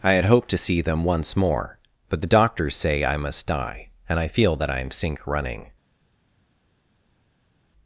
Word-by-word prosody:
I 95 - +4
had 95 -1 +2
hoped 120 +3 +4
to 95 - +2
see 90 -1 +4
them 80 0 -2
once 85 -3 0
more, - - -2 0.3
but - - -5
the - - -3
doctors - - +3
say 75 0 +3
I 70 +3 0
must 75 -1 -1
die, - - -6 0.2
and 80 - -1
I 80 -1 -3
feel 105 -7 +2
that 75 -1 -4
I 65 -2 -3
am 65 0 -9
sink 75 -4 -2
running. 70 -4 -6
80 Hz, 175 wpm, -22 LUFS, 75-90 Hz, 0.3 s, I